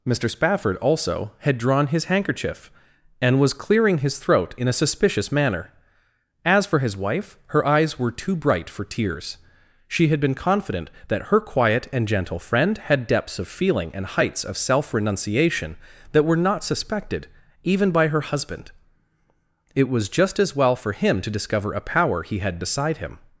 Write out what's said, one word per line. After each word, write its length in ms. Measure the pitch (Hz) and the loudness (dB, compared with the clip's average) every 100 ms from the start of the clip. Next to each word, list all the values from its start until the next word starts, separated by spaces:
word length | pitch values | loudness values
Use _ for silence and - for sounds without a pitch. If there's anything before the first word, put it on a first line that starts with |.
Mister 240 | - 120 117 | -2 0 -2
Spafford, 500 | - 170 196 104 92 | 0 0 2 0 0
also, 560 | 127 156 - 85 95 _ | 0 0 -2 -4 -6 _
had 180 | 151 123 | -2 0
drawn 300 | 120 135 147 | 0 2 2
his 180 | 165 | -2
handkerchief, 680 | - 190 196 - - - - - _ _ _ _ | 0 -2 0 -4 -6 -6 -16 -20 _ _ _ _
and 180 | 127 131 | 2 4
was 140 | 139 | 4
clearing 460 | - - 214 220 170 | 0 0 4 4 2
his 180 | 139 - | -2 -4
throat 380 | - 139 87 - | 2 2 2 -2
in 100 | 123 | 0
a 60 | |
suspicious 580 | 120 151 - 196 104 98 | 2 0 2 2 2 0
manner. 400 | 143 139 87 - _ _ _ _ _ _ _ | 0 0 -2 -8 _ _ _ _ _ _ _
As 220 | 170 202 | 2 2
for 140 | 196 151 | 4 0
his 180 | 127 95 | 0 -2
wife, 400 | 98 151 - - - | -2 -2 -6 -18 -2
her 160 | 151 | 0
eyes 340 | 143 151 160 - | 4 2 2 0
were 120 | 120 | -4
too 240 | - - | -2 -4
bright 320 | 180 143 92 - | 0 0 0 -2
for 160 | - | -10
tears; 540 | 101 - 104 73 - - - _ _ _ _ | -8 -2 -2 -4 -10 -14 -20 _ _ _ _
she 200 | - 160 | 2 2
had 120 | 151 | 4
been 140 | 143 | 0
confident 560 | 131 - 202 - 95 73 - - | 0 0 0 -2 -6 -6 -14 -4
that 200 | 101 - | -4 2
her 100 | 214 | 0
quiet 480 | 214 139 117 113 - | 2 2 4 2 0
and 140 | 131 107 | -2 0
gentle 320 | 104 87 87 | 0 -2 -8
friend 400 | - 117 175 220 | 0 2 2 -2
had 260 | - 139 | 0 0
depths 320 | 113 113 - - | 2 0 0 -10
of 100 | 92 | -10
feeling 440 | - 190 127 82 | -2 0 0 -2
and 140 | 95 95 | -6 -6
heights 360 | - 123 - | -2 -2 -2
of 140 | - 95 | -6 -4
self 340 | - 135 - | 0 0 0
renunciation 840 | 113 107 98 - 110 165 - 78 80 - - - | 0 0 -2 -2 0 0 0 -8 -12 -18 -20 0
that 120 | 151 | 2
were 120 | 151 165 | 4 2
not 260 | 180 196 | 2 0
suspected, 640 | - 151 - 214 - 82 - - - _ | -2 -4 -4 -6 -6 -8 -8 -20 -20 _
even 300 | 170 185 196 | -2 2 2
by 160 | 165 156 | 2 2
her 140 | 151 | 0
husband; 500 | - 143 - 87 - - _ _ _ _ _ _ _ _ _ | -2 -4 -4 -10 -14 -20 _ _ _ _ _ _ _ _ _
it 120 | 135 131 | 0 2
was 220 | 123 104 | 0 0
just 300 | - 190 - | 2 2 2
as 160 | 196 | 0
well 200 | 139 127 | 2 2
for 180 | 123 107 | 2 -2
him 280 | 95 208 104 | -2 0 0
to 80 | 110 | -2
discover 440 | 104 - 110 101 | -4 -2 -2 -2
a 140 | 104 - | -6 -2
power 360 | 160 170 87 | 0 2 0
he 160 | 80 104 | -4 -4
had 180 | 98 87 | -4 -4
beside 400 | 90 - 151 156 | -4 -2 -2 -4
him. 220 | 73 - - _ | -8 -12 -20 _